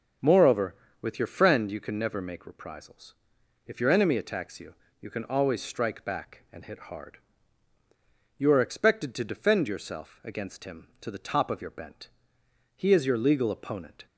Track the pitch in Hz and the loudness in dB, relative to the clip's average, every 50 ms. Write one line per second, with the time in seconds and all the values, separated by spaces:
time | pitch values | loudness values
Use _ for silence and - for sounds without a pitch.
0 | _ _ _ _ - 143 175 190 175 135 117 101 98 90 - _ _ _ _ _ | _ _ _ _ 4 6 8 8 8 8 6 4 0 -4 -6 _ _ _ _ _
1 | - 113 - - 117 - - - 185 185 151 120 107 98 101 104 - - 107 104 | -8 -8 -4 -4 -6 -6 2 4 6 6 6 4 0 -2 -6 -6 -6 -6 -4 -4
2 | 113 110 107 101 90 87 87 - - - - - - 85 78 73 - - - _ | -4 -4 -4 -6 -6 -6 -10 -12 -14 -20 -18 -14 -14 -14 -14 -14 -16 -20 -20 _
3 | - - _ _ _ _ _ _ _ _ _ _ _ - - - 120 127 165 208 | -20 -20 _ _ _ _ _ _ _ _ _ _ _ -18 -6 -2 2 2 4 4
4 | 202 175 135 107 - - 110 95 87 - - - 85 80 - _ _ _ _ _ | 4 2 2 0 -2 -6 -8 -8 -8 -10 -16 -18 -18 -18 -20 _ _ _ _ _
5 | - 104 - 117 113 - 131 139 139 135 123 101 - - - - 120 113 - - | -16 -10 -8 -8 -8 -4 -2 0 2 0 0 -2 -6 -10 -6 -4 -4 -4 -4 -8
6 | _ 98 95 82 - _ - - _ _ - 85 78 - 87 - - - 87 78 | _ -8 -8 -8 -10 _ -20 -20 _ _ -20 -18 -14 -14 -14 -14 -14 -14 -14 -14
7 | 71 73 - - _ _ _ _ _ _ _ _ _ _ _ _ _ _ _ _ | -14 -16 -20 -20 _ _ _ _ _ _ _ _ _ _ _ _ _ _ _ _
8 | _ _ _ _ _ _ _ _ 139 147 147 131 120 - - - - 220 220 220 | _ _ _ _ _ _ _ _ 4 4 6 6 4 0 -4 2 2 2 2 2
9 | 151 135 - - 117 98 104 - - 202 220 202 151 104 98 - - - 92 80 | -8 -10 -6 -8 -6 -6 -8 -2 2 2 2 2 2 -2 -4 -8 -8 -10 -10 -10
10 | 80 - - _ - 117 101 107 101 92 - - - 95 85 82 - _ _ _ | -10 -14 -20 _ -16 -12 -10 -8 -10 -10 -12 -14 -14 -14 -14 -16 -20 _ _ _
11 | - 120 98 95 _ - - 147 135 - 110 - - 82 _ - 82 73 - _ | -12 -12 -12 -10 _ -2 -2 -2 -2 -2 -4 -8 -8 -12 _ -12 -14 -14 -16 _
12 | - _ _ _ _ _ _ _ _ _ _ _ _ _ _ _ - 196 196 170 | -20 _ _ _ _ _ _ _ _ _ _ _ _ _ _ _ 2 4 4 4
13 | 131 131 127 113 113 139 151 135 127 107 95 - - - 113 98 80 73 _ - | 4 0 0 2 4 2 2 4 2 -2 -2 -4 -6 -8 -8 -8 -8 -14 _ -20
14 | - _ _ | -20 _ _